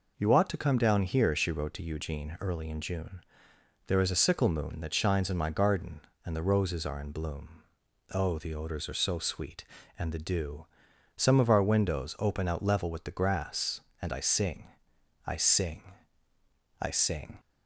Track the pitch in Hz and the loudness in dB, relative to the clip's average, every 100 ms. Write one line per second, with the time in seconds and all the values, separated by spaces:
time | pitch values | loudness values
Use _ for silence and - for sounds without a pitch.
0 | _ _ 107 139 190 - 147 127 113 104 | _ _ 6 6 4 -2 0 2 4 4
1 | 90 131 98 76 - 76 76 - 85 76 | 2 2 2 2 -2 -2 -4 -6 -6 -6
2 | - 78 73 82 98 85 80 78 - 85 | -4 -6 -6 -6 -4 -4 -4 -6 -4 -6
3 | 78 92 _ _ - _ _ _ - 95 | -6 -14 _ _ -20 _ _ _ 0 2
4 | 95 92 - 175 110 78 73 - 82 - | 4 2 2 2 2 2 -4 -6 -4 0
5 | 104 98 92 90 78 78 101 95 76 76 | 2 2 2 0 -2 2 2 2 -2 -12
6 | - _ - 80 87 98 92 85 80 71 | -16 _ -6 -2 2 2 2 -2 -4 -6
7 | 73 78 80 71 73 82 _ _ _ _ | -6 -4 -6 -6 -12 -20 _ _ _ _
8 | _ 95 95 80 82 76 80 76 - - | _ 0 0 0 -4 -6 -4 -6 -6 -4
9 | - 85 - - 76 - - - - - | -2 -2 -4 -6 -8 -10 -20 -20 -20 -6
10 | 82 80 78 87 73 73 - _ _ _ | -4 -4 -2 -2 -2 -8 -14 _ _ _
11 | _ - - 135 117 104 98 110 95 71 | _ 0 4 6 6 6 6 4 4 0
12 | 65 - 107 95 92 85 101 101 85 82 | -4 -2 -2 0 -2 0 0 0 0 -4
13 | - 87 95 92 - - - - _ _ | -8 -2 0 0 -4 -6 -4 -6 _ _
14 | 87 67 - - 98 - - _ _ _ | -6 -4 -2 0 0 -4 -16 _ _ _
15 | _ _ - - - - 87 76 - - | _ _ -8 0 2 2 0 -6 -16 -20
16 | _ _ _ _ _ _ _ _ 76 - | _ _ _ _ _ _ _ _ -4 -2
17 | - 78 - - _ _ | -2 -2 -8 -16 _ _